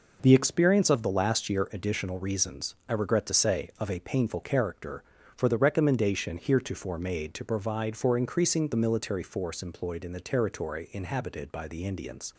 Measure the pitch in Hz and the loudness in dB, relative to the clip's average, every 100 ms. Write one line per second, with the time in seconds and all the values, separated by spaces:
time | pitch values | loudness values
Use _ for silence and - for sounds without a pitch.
0 | _ - 131 131 - - 175 202 180 131 | _ 2 8 8 8 4 4 6 4 2
1 | 107 95 101 113 - 98 95 95 101 104 | 2 2 2 0 -2 -2 -2 -2 -2 -2
2 | 95 90 98 98 - 69 - - - 110 | -4 -4 -4 -2 -4 -6 -12 -12 -6 -4
3 | 101 110 - 92 113 90 71 - 101 87 | 2 0 2 2 2 0 -4 -8 -6 -4
4 | - 135 117 87 - 135 101 - 76 69 | -2 0 0 -2 0 0 0 -4 -10 -12
5 | _ _ - - 123 110 139 160 151 123 | _ _ -20 -2 0 4 2 4 2 4
6 | 104 98 - 82 - 135 - 92 95 85 | 2 0 -4 -6 2 2 2 -6 -4 -4
7 | 92 85 78 - 95 110 107 110 110 110 | -2 -4 -6 -10 -4 -2 -2 -2 -4 -2
8 | 131 120 123 - 175 160 151 117 113 113 | 0 2 0 0 0 0 0 2 2 0
9 | - 95 82 104 87 - 90 - 87 85 | -2 -6 -4 -4 -4 -6 -10 -6 -6 -6
10 | 87 90 - 131 107 - 80 78 82 101 | -8 -10 -2 0 0 -2 -6 -6 -8 -8
11 | 90 135 101 - 71 80 80 80 95 92 | -4 -4 -6 -8 -10 -10 -8 -6 -6 -6
12 | 64 64 - | -8 -12 -14